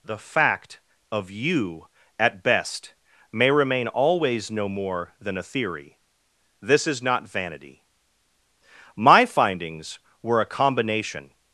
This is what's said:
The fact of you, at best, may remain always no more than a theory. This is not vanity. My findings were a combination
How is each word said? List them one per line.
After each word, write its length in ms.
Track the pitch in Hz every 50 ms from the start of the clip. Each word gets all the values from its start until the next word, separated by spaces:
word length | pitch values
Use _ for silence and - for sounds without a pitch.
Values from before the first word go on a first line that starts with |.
| _
The 140 | - 110
fact 600 | 107 - - - 160 151 131 101 92 - _ - _ _ _ _ _ _ _
of 180 | 110 107 95 90
you, 580 | 101 107 123 160 185 147 104 90 82 80 87 _ _ _ _ _ _
at 240 | - 110 120 - 95
best, 540 | _ 127 117 92 80 - - - - - _ _ _ _ _ _ _ _
may 200 | - 113 123 135
remain 360 | 143 147 139 131 131 127 120
always 640 | 113 - 120 135 156 180 175 156 131 120 113 101 -
no 180 | 110 107 104
more 460 | 101 98 101 98 95 92 87 87 - _ _
than 160 | 98 104 95
a 60 | 92
theory. 560 | 87 - - 135 120 95 85 73 71 76 _ _ _ _ _ _ _ _ _ _ _ _ _ _
This 240 | 101 104 139 147 -
is 160 | 165 143 120
not 260 | 123 127 123 117 110 104
vanity. 560 | - 101 92 87 80 71 69 67 64 _ _ _ _ _ _ _ _ _ _ _ _ _ _ _ _ _ _ _ - - - - _
My 300 | - 160 190 175 214 247
findings 720 | 240 - 151 123 104 95 87 85 80 80 78 78 - - - _ _ _ _
were 180 | - 113 117 113
a 60 | 104
combination 880 | - - - 135 139 131 123 113 110 107 110 107 - - 76 69 - _ _ _ _